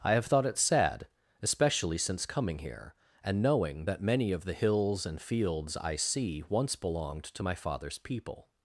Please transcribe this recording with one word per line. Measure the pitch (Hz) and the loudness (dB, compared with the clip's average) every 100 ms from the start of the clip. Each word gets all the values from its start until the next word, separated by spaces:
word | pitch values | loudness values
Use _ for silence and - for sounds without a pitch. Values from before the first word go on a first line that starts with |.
I | - | 4
have | 113 | 2
thought | 117 139 131 | 4 2 2
it | - | 0
sad, | - 156 80 - - _ _ _ | 4 4 4 0 -14 _ _ _
especially | - - 147 - 85 82 | -4 2 2 2 0 0
since | - 92 | -2 -2
coming | - - 107 76 | -4 -2 -2 -4
here, | 71 55 - _ _ _ | -8 -10 -14 _ _ _
and | 98 98 | -2 2
knowing | 123 147 80 71 | 4 4 2 -2
that | 87 95 | -4 0
many | 98 127 110 | 2 2 2
of | 90 | 0
the | 87 | -4
hills | 85 110 104 101 98 | 0 2 4 2 0
and | 87 80 | -4 -8
fields | - 113 98 80 78 - | -4 0 0 0 -4 -6
I | 82 78 | -4 -2
see | - 139 113 76 78 | -2 -2 -2 -4 0
once | 104 139 - | 0 0 -2
belonged | 92 82 76 76 | -2 -2 -2 -6
to | - - | -10 -4
my | 95 | -4
father's | 87 - 71 71 - | -2 -4 -4 -6 -10
people. | - 123 - - - _ | -6 -6 -6 -12 -16 _